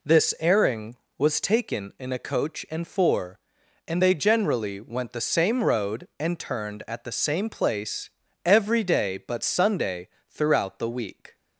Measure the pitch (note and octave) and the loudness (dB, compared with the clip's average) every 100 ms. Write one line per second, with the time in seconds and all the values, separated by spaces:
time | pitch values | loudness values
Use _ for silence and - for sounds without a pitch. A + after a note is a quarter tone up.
0 | C#3+ D#3+ - - E3 G3+ E3+ A2 G#2+ B2 | 6 4 4 -2 2 2 2 -2 -8 -14
1 | _ _ D3 - - A#3 - A2+ G2 _ | _ _ 0 0 0 0 0 -6 -6 _
2 | B2+ B2+ - C3 D3+ - - D#3+ E3+ - | -6 -6 -2 -2 -2 -6 -8 -8 -4 0
3 | F3 A2 F2+ F#2+ _ _ _ _ - E3+ | 2 2 -2 -14 _ _ _ _ -6 2
4 | F#3 E3 G3+ A3+ F#3 B2 G#2 G2 B2+ A#2+ | 2 4 2 2 2 0 -2 -6 -6 -6
5 | B2 A#2+ - - F3 B3+ E3+ A2+ G2+ A#2 | -4 -6 -2 0 2 2 2 2 0 -4
6 | F3 _ E3 F3 - B2 G#2 G#2 - A#2 | -10 _ -4 -4 -4 -6 -6 -8 -10 -10
7 | - - - D#3+ A3 - E3 G#2+ G#2+ - | -8 -6 -2 -2 -4 0 0 0 -4 -10
8 | - _ _ _ E3 G#3+ G3+ A#3 F#3 C#3+ | -12 _ _ _ 4 4 4 0 2 0
9 | G2+ F#2+ - A#2+ - - G3 F#3+ G#2 F2+ | 0 -4 -6 -6 -2 2 2 2 -2 -4
10 | F#2 _ _ - D3+ C3+ G2 _ A2+ B2 | -10 _ _ -2 2 2 2 _ -4 -4
11 | G#2+ - - _ _ | -6 -10 -20 _ _